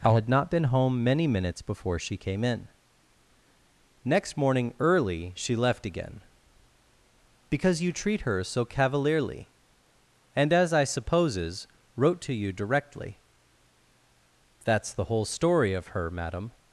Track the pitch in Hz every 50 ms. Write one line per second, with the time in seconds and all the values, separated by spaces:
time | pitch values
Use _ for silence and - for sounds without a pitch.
0 | - 117 113 117 110 120 127 139 156 175 170 170 160 123 131 131 131 131 127 123
1 | 117 123 135 156 165 151 117 95 92 90 85 - - - 104 - - 92 87 80
2 | - - 104 - - 98 95 101 117 123 117 98 98 - _ _ _ _ _ _
3 | _ _ _ _ _ _ _ _ _ _ _ _ _ _ _ _ _ _ _ _
4 | _ 120 151 202 - - - 151 139 135 131 127 120 120 - - 151 165 185 180
5 | 127 95 87 82 85 90 90 - - - 123 110 120 123 120 - - 104 82 90
6 | 82 - - 98 - - _ _ _ _ _ _ _ _ _ _ _ _ _ _
7 | _ _ _ _ _ _ _ _ _ _ 151 143 - 185 180 151 175 180 170 -
8 | - 208 214 202 - - 101 92 92 - - 127 120 - - 135 135 131 135 143
9 | 139 147 160 160 131 - - - - _ _ _ _ _ _ _ _ _ _ _
10 | _ _ _ _ _ _ _ 143 143 151 170 175 180 165 165 151 139 127 - 135
11 | 117 - 165 170 175 151 107 92 85 82 90 - - _ _ _ _ _ _ 113
12 | 127 160 180 175 - - 131 107 101 98 92 98 104 104 131 143 - - - -
13 | - - 95 _ _ _ _ _ _ _ _ _ _ _ _ _ _ _ _ _
14 | _ _ _ _ _ _ _ _ _ _ _ _ - 113 113 104 - - - -
15 | 92 - 117 110 107 - - - 165 170 175 165 123 98 95 90 82 - - 95
16 | 85 82 87 87 85 82 87 90 104 117 - _ _ _